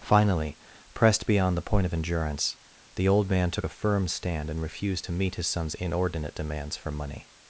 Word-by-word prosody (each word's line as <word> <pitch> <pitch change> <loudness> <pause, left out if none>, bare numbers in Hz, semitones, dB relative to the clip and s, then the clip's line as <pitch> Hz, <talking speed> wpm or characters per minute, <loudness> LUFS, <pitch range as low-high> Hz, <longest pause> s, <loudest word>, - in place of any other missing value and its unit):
Finally, 95 -8 +3 0.4
pressed 110 -1 +5
beyond 95 -4 +4
the 85 - -1
point 100 +2 +1
of 90 - -3
endurance, 80 -3 -1 0.4
the 95 - +1
old 100 0 +4
man 90 -2 +2
took - - -2
a - - -4
firm 100 -3 +1
stand 80 -3 -3
and 80 +1 -4
refused 95 +4 -3
to 90 - -7
meet 95 +1 -1
his 90 0 -2
son's 85 -4 -1
inordinate 85 -3 -2
demands 75 -1 -5
for 80 - -7
money. 75 -1 -8
85 Hz, 190 wpm, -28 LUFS, 80-95 Hz, 0.4 s, pressed